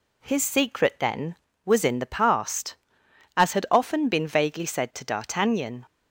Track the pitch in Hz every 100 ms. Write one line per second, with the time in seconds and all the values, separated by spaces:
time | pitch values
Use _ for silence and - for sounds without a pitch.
0 | _ _ - 277 - 269 269 - 151 -
1 | 123 - 151 - _ _ - 226 147 123
2 | 127 - 226 143 104 - - - _ _
3 | _ _ _ - 180 196 - 233 - 311
4 | 285 165 156 151 151 156 170 - 123 -
5 | 131 107 110 175 208 220 117 123 120 _
6 | _